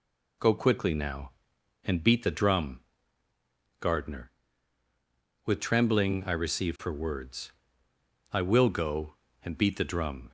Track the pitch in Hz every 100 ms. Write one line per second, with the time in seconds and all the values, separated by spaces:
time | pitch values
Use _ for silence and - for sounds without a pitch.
0 | _ _ _ _ 113 104 131 120 95 76
1 | 73 69 67 _ _ _ _ _ - 90
2 | 90 117 98 78 101 92 73 64 _ _
3 | _ _ _ _ _ _ _ _ 90 80
4 | 73 67 64 _ _ _ _ _ _ _
5 | _ _ _ _ - 104 - 117 117 107
6 | 98 95 92 82 82 - 90 82 90 73
7 | 80 69 65 - - _ _ _ _ _
8 | _ _ _ 101 90 117 123 90 78 76
9 | 76 _ _ _ 87 80 101 92 80 87
10 | 76 67 60